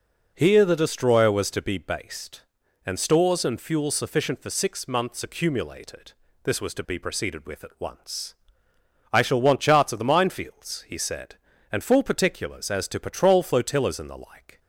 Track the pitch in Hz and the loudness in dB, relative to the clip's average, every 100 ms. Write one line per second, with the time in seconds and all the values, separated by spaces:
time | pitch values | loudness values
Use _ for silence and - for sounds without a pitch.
0 | _ _ _ - 165 208 190 160 156 - | _ _ _ 2 6 6 6 2 0 0
1 | 127 117 110 101 95 104 104 95 - 80 | 4 6 6 4 0 -4 -4 -6 -4 -8
2 | - - - - _ _ _ _ - 95 | -8 -16 -16 -20 _ _ _ _ -8 -6
3 | - 160 180 175 151 110 - 156 147 - | 2 2 4 0 -2 -4 -4 -4 -2 -4
4 | 117 156 - 131 104 - 196 - - 127 | -2 -4 -4 -6 -6 -4 -4 -6 -4 -4
5 | 120 - - - 170 127 76 67 - - | -4 -8 -12 -2 -2 -2 -6 -12 -18 -20
6 | - _ _ _ - 123 95 - - 87 | -20 _ _ _ -4 -4 -4 -8 -8 -6
7 | 90 - 101 80 76 73 - _ 80 60 | -6 -6 -6 -8 -14 -16 -16 _ -10 -10
8 | - - - _ _ _ _ _ _ _ | -12 -12 -12 _ _ _ _ _ _ _
9 | _ 110 123 127 135 135 - 151 135 107 | _ 0 2 4 4 4 4 4 4 -2
10 | 120 160 185 - 90 _ - - - 87 | 0 2 2 -2 -12 _ -16 -14 -12 -8
11 | - 73 65 - _ _ _ 104 - 262 | -6 -8 -12 -20 _ _ _ -8 2 2
12 | 269 - 180 - 82 69 - 98 - - | 4 0 0 -2 -10 -8 -4 -4 -4 -8
13 | - - 185 185 165 127 - 143 113 80 | -8 2 4 4 4 -2 0 -2 -2 -4
14 | 73 67 64 - - _ | -12 -16 -18 -20 -20 _